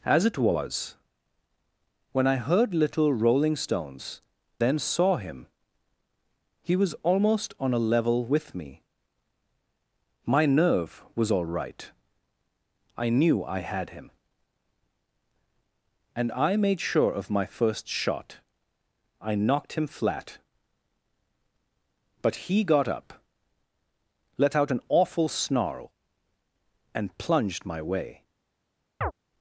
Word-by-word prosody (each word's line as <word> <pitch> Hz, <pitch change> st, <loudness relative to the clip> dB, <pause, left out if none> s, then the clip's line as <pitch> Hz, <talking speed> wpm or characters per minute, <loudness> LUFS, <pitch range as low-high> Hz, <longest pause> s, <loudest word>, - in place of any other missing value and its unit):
As 160 Hz, +7 st, +4 dB
it 230 Hz, -, +1 dB
was, 120 Hz, -4 st, -1 dB, 1.2 s
when 130 Hz, 0 st, +2 dB
I 135 Hz, 0 st, +3 dB
heard 180 Hz, -, +2 dB
little 155 Hz, -2 st, +2 dB
rolling 130 Hz, +7 st, +3 dB
stones, 70 Hz, -, -5 dB, 0.4 s
then 130 Hz, +6 st, +3 dB
saw 180 Hz, +6 st, +2 dB
him, 65 Hz, -, -11 dB, 1.1 s
he 175 Hz, -, +1 dB
was 190 Hz, -4 st, +1 dB
almost 205 Hz, +5 st, +2 dB
on 130 Hz, -2 st, 0 dB
a 115 Hz, -1 st, +1 dB
level 120 Hz, +1 st, +2 dB
with 150 Hz, +5 st, -1 dB
me. 75 Hz, -7 st, -11 dB, 1.4 s
My 145 Hz, +6 st, +4 dB
nerve 140 Hz, -, +2 dB
was 115 Hz, -1 st, +1 dB
all 90 Hz, -2 st, +1 dB
right. 85 Hz, +1 st, -7 dB, 1.1 s
I 120 Hz, 0 st, -1 dB
knew 125 Hz, -, +3 dB
I 95 Hz, +1 st, -4 dB
had 85 Hz, -, -5 dB
him. -, -, -16 dB, 2.0 s
And 120 Hz, 0 st, -1 dB
I 150 Hz, -, +1 dB
made 200 Hz, -4 st, +2 dB
sure -, -, +2 dB
of 100 Hz, -, -6 dB
my 100 Hz, -2 st, 0 dB
first 110 Hz, +2 st, -2 dB
shot. -, -, -3 dB, 0.8 s
I 105 Hz, +2 st, -3 dB
knocked 110 Hz, +8 st, 0 dB
him 155 Hz, -2 st, -2 dB
flat. -, -, -4 dB, 1.8 s
But -, -, -1 dB
he 200 Hz, +4 st, +2 dB
got 150 Hz, -8 st, +3 dB
up -, -, -6 dB, 1.2 s
let 145 Hz, +1 st, +3 dB
out 145 Hz, -1 st, +3 dB
an 120 Hz, -, 0 dB
awful 170 Hz, -2 st, +3 dB
snarl 135 Hz, -4 st, -2 dB, 1.0 s
and -, -, -5 dB
plunged 90 Hz, -5 st, 0 dB
my 85 Hz, -5 st, -7 dB
way. 95 Hz, +4 st, -5 dB
135 Hz, 110 wpm, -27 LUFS, 110-160 Hz, 2.0 s, As